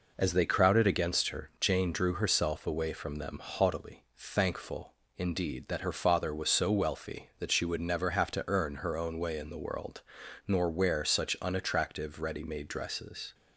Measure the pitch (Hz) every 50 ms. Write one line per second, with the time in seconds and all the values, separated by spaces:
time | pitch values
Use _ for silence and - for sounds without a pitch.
0 | _ _ _ - 95 90 85 90 85 - - - 95 95 101 113 110 101 80 -
1 | 85 87 85 - - - - 76 73 - _ _ - - 95 92 92 87 80 -
2 | 92 90 87 85 107 98 - - 85 76 78 - - 87 78 80 80 80 78 -
3 | - 80 76 76 78 - 73 71 - - - - 98 92 - 76 - - - -
4 | _ _ _ - - - - 107 95 92 82 - - - 73 71 - - _ _
5 | _ _ _ - 90 90 80 95 90 76 67 64 - - 90 82 - 92 - -
6 | - 92 85 82 82 80 76 76 78 - - - 90 92 107 101 90 78 71 -
7 | - - - - - - _ _ 87 82 - - 85 85 85 78 82 87 87 82
8 | 90 90 82 95 87 - - 98 - - 98 95 82 71 73 71 - 87 78 80
9 | 85 82 82 82 85 85 80 76 73 73 78 78 78 - - - - - - -
10 | _ - - - - - - - _ - 98 90 90 85 80 85 95 90 82 76
11 | 76 - - - 82 - - - - 92 90 95 - - - 82 78 - - -
12 | 78 76 78 78 78 80 80 76 78 78 78 76 76 - - - - - - -
13 | - - - - - - - _ _ _ _